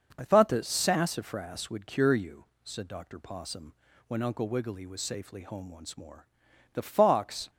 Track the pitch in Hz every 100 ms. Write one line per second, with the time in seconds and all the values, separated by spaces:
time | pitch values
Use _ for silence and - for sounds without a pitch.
0 | _ - 131 202 214 120 - - - 175
1 | 165 - - 107 87 90 - 110 98 -
2 | 135 127 87 - _ _ - - 92 92
3 | 85 87 - 95 82 92 78 _ _ _
4 | _ 113 120 113 107 123 120 95 92 95
5 | - 104 95 101 90 101 92 82 80 -
6 | 80 73 _ _ _ _ _ - - -
7 | 208 120 101 - -